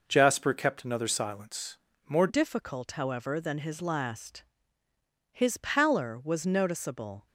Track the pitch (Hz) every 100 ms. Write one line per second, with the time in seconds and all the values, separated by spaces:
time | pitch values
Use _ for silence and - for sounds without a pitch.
0 | _ 147 139 - 139 131 139 - 123 117
1 | 113 - 107 101 107 - - - _ _
2 | _ 151 185 285 311 233 - 131 123 -
3 | 131 123 131 151 165 147 156 156 175 156
4 | 127 120 - - _ _ _ _ _ _
5 | _ _ _ - 254 - - - 302 233
6 | 120 113 147 165 180 190 185 170 - 131
7 | 107 101 _